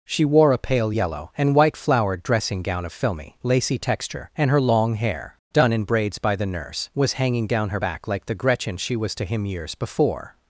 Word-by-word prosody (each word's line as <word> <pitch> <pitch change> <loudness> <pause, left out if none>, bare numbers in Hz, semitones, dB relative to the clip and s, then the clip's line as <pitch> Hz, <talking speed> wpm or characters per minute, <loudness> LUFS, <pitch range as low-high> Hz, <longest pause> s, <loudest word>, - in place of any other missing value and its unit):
She 155 - +1
wore 150 0 +7
a 130 - +3
pale 120 -3 0
yellow 90 -9 -3
and 140 0 +2
white 150 +1 +6
flowered 100 - +1
dressing 105 -5 0
gown 90 -1 -4
of - - -9
filmy, 95 - -4
lacy 125 0 +2
texture, - - -4
and 150 -4 +2
her 145 0 +4
long 115 -2 +3
hair, 105 -6 -4 0.2
done 125 - +5
in 110 -2 0
braids 105 -2 -1
by 105 -2 0
the 105 - -3
nurse, 85 -6 -6
was 140 -2 +1
hanging 125 -4 -1
down 105 -4 0
her 105 -1 -3
back 105 - -4
like 100 -3 -4
the 115 - -4
Gretchen 120 -5 0
she 120 +6 -3
was 110 -5 -3
to - - -4
him 110 -3 -3
years 90 -5 -6
before. - - -2
110 Hz, 215 wpm, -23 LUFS, 100-130 Hz, 0.2 s, wore